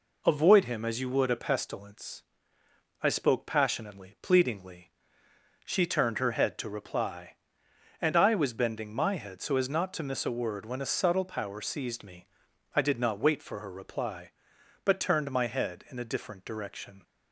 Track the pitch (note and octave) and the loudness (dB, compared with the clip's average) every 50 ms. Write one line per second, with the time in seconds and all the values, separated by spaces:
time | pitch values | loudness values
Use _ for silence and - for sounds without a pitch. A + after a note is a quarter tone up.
0 | _ _ _ _ _ F3+ D3+ C#3 D3+ F3 G#3+ G3+ F3 A#2 A#2+ G#2+ A2 A#2 A2+ A#2+ | _ _ _ _ _ 2 2 6 8 8 8 8 8 4 -6 -4 -2 -2 -2 -2
1 | C3 B2+ B2+ C3+ C3 B2 B2 A#2+ - - C#3 B2 - - - G2 G2+ G#2 G#2 - | -4 0 2 2 2 2 0 -2 0 0 0 0 0 -6 -10 -12 -12 -16 -18 -16
2 | - - - - _ _ _ _ _ _ _ _ _ _ _ _ _ _ _ _ | -14 -14 -14 -16 _ _ _ _ _ _ _ _ _ _ _ _ _ _ _ _
3 | - D3 - - - D3+ C3+ B2 - - - D3+ C#3 B2+ - - A2 G#2 G2 G2 | -2 -2 -2 2 4 4 2 2 0 0 2 2 2 2 0 -6 -8 -12 -12 -14
4 | F#2+ F#2+ - _ - - F3+ F#3 E3+ C3 A2 G2 F#2 F#2 F2+ F2+ - _ _ _ | -16 -18 -18 _ 2 6 6 6 6 4 -2 -6 -10 -16 -16 -16 -20 _ _ _
5 | _ _ _ _ _ _ _ _ _ _ _ _ _ - - - F3 E3 - D#3 | _ _ _ _ _ _ _ _ _ _ _ _ _ -4 0 0 0 2 2 2
6 | C3 A#2 A2 G#2+ C3 B2 A2 C#3+ C3 G#2+ - - - A2 G2+ G#2 _ - - B2+ | 2 2 0 0 -2 -2 2 2 0 0 0 -6 -8 -6 -6 -8 _ -4 -2 -2
7 | A2+ G2+ F2 F2 F2 - - _ _ _ _ _ _ _ _ _ _ _ _ _ | -2 -2 -4 -10 -14 -16 -20 _ _ _ _ _ _ _ _ _ _ _ _ _
8 | - D#3+ D#3 F3 F3+ A3 A3+ F#3 D3+ B2+ A#2 A2+ B2 A#2 A2+ G#2 G#2+ G#2+ G#2+ A#2+ | -2 2 4 4 4 4 4 2 0 0 2 0 0 0 0 -4 -8 -6 -2 0
9 | D3+ F#3+ G3+ C#3+ G#2 G2+ F#2 - - - C#3 C3 B2+ B2+ C#3+ D#3+ F#3 F#3 - - | 0 0 0 -2 -6 -10 -10 -10 -4 -2 0 0 0 0 -2 -2 -2 -2 -4 -6
10 | D3+ C3+ C3+ - - C3+ A#2+ A#2+ A#2+ A2+ G#2 G2+ G2 A2 B2 C3+ C#3 - - - | -4 -4 -4 -4 -2 -4 -2 0 -2 -2 -2 -4 -6 -6 -6 -4 -4 -4 -2 2
11 | - F3 F3 F#3+ F3+ F3+ - B2+ A2 G2+ G2+ G#2+ - - - D3+ C3 B2 A#2 - | 2 2 2 2 -2 -2 -4 -4 -4 -4 -6 -6 -8 -6 -4 -4 -4 -4 -4 -6
12 | - G2 F2+ F2 - _ _ _ _ _ _ _ _ _ - D3+ C3+ C#3+ C3 A2+ | -12 -16 -16 -18 -20 _ _ _ _ _ _ _ _ _ 0 2 2 2 2 2
13 | B2 A#2 G#2 G2+ A#2 D#3 D#3 - - - A#2+ G2+ G#2 G2+ F2+ F#2+ F#2+ - - C#3+ | 2 0 2 4 4 4 4 2 -6 -10 -8 -8 -8 -8 -8 -10 -12 -8 -6 -4
14 | B2 A2+ F#2+ F2 F2+ - _ _ _ _ _ _ _ _ _ _ _ G3+ F#3 F#3 | -4 -4 -4 -8 -14 -18 _ _ _ _ _ _ _ _ _ _ _ 0 2 2
15 | - - E3+ D3+ D3 C#3 C3 B2+ B2 A#2 B2 C3+ A2+ F#2 F2+ F2+ - - B2+ B2 | 2 2 2 2 2 0 0 0 0 0 0 -2 -2 -2 -4 -10 -14 -10 -8 -8
16 | A#2+ A2+ C3+ A#2+ - - G#2 F#2+ _ - A2+ G#2+ G#2 G2 - - - - F#2+ G2 | -4 -2 -4 -4 -4 -6 -14 -12 _ -8 -6 -6 -6 -6 -8 -10 -12 -12 -16 -20
17 | G#2+ _ _ _ _ _ | -20 _ _ _ _ _